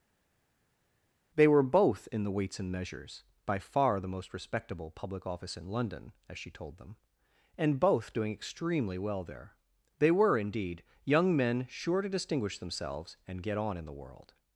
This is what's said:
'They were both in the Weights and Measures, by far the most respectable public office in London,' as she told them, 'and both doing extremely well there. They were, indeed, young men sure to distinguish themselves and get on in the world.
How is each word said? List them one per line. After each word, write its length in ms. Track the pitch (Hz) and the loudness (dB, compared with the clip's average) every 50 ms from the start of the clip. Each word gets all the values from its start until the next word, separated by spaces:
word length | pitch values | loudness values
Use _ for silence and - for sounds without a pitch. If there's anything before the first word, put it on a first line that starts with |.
| _ _ _ _ _ _ _ _ _ _ _ _ _ _ _ _ _ _ _ _ _ _ _ _ _ _ _ | _ _ _ _ _ _ _ _ _ _ _ _ _ _ _ _ _ _ _ _ _ _ _ _ _ _ _
'They 120 | 156 151 | 6 8
were 160 | 151 147 143 135 | 10 10 8 6
both 440 | 127 147 185 208 151 104 - - - - | 6 6 6 6 6 4 0 -6 -6 -4
in 100 | 110 101 | -2 -2
the 80 | 101 | 0
Weights 280 | 95 101 98 95 - - | 0 0 0 0 -2 -4
and 120 | 98 92 | -4 -4
Measures, 520 | 90 92 92 - - 64 65 - - - _ _ _ _ _ | -2 -4 -4 -6 -8 -12 -12 -14 -16 -18 _ _ _ _ _
by 100 | - 101 | -2 -2
far 420 | 95 - - - 143 139 127 104 98 | -2 -4 -2 0 2 4 4 2 0
the 80 | 92 | -2
most 280 | 92 92 92 92 - - | -4 -6 -6 -8 -8 -10
respectable 560 | 92 - - - 117 - - 101 85 80 80 | -12 -8 -6 -6 -6 -6 -6 -10 -8 -8 -12
public 340 | - - - 95 95 92 - | -10 -10 -8 -8 -8 -8 -6
office 320 | 95 90 87 95 95 - | -6 -8 -6 -8 -12 -12
in 120 | 87 85 92 | -10 -8 -6
London,' 440 | 101 120 120 104 87 69 53 - - _ _ - | -4 -4 -4 -4 -6 -10 -14 -16 -20 _ _ -16
as 80 | - | -14
she 140 | - - 90 | -14 -14 -14
told 260 | - - 87 76 76 | -12 -12 -12 -12 -12
them, 200 | - - 80 113 _ _ _ _ _ _ _ _ _ _ _ _ | -14 -18 -18 -18 _ _ _ _ _ _ _ _ _ _ _ _
'and 220 | - 165 151 147 131 | -2 0 0 2 2
both 340 | 180 196 175 117 107 - | 4 2 2 2 0 -4
doing 220 | - 120 107 107 107 | -4 -2 -2 -2 -4
extremely 640 | - - - - - 165 170 175 156 117 98 92 | -6 -10 -14 -10 -6 -4 -2 0 0 0 -2 -2
well 260 | 92 98 104 101 95 90 | -4 -4 -4 -4 -4 -6
there. 320 | 82 71 60 - - _ _ _ _ _ _ _ _ _ | -8 -12 -14 -16 -20 _ _ _ _ _ _ _ _ _
They 140 | _ 147 160 | _ 4 4
were, 260 | 170 190 214 208 147 | 6 6 4 4 4
indeed, 460 | 113 101 104 95 110 98 90 87 85 - _ _ _ _ | 2 0 -2 -2 -2 -2 -4 -6 -8 -12 _ _ _ _
young 280 | 135 143 160 180 190 175 | 4 4 4 6 4 4
men 340 | 143 127 120 120 123 127 - | 4 4 4 2 0 -2 -4
sure 320 | - - - 170 175 190 | -10 -6 -2 0 0 0
to 80 | 196 202 | -2 -2
distinguish 480 | 196 180 - - 165 139 104 98 - | -4 -4 -4 -2 -2 -2 -2 -2 -4
themselves 580 | - 107 87 - - 85 71 69 76 85 - - _ _ | -6 -8 -8 -8 -6 -6 -6 -6 -6 -8 -12 -18 _ _
and 160 | - 92 92 | -10 -10 -6
get 140 | 87 107 104 | -4 -4 -2
on 220 | 104 107 107 95 | -2 -2 -4 -4
in 80 | 87 80 | -6 -8
the 100 | 76 71 | -10 -12
world. 380 | 69 69 67 - - - _ _ _ _ _ _ | -12 -14 -14 -16 -20 -20 _ _ _ _ _ _